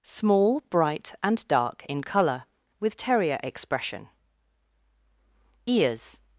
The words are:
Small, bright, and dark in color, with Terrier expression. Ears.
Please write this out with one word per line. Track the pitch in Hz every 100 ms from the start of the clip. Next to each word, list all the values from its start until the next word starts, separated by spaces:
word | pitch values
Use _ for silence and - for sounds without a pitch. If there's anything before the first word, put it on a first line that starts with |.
Small, | - - 214 196 202 277 _
bright, | 175 156 151 - -
and | 196 220 -
dark | 135 120 -
in | - 143
color, | 139 202 165 127 - _ _ _
with | 214 -
Terrier | 240 240 165 135
expression. | 131 - - 131 - 101 104 _ _ _ _ _ _ _ _ _ _ _ _ _ _ _ -
Ears. | 240 139 113 - - _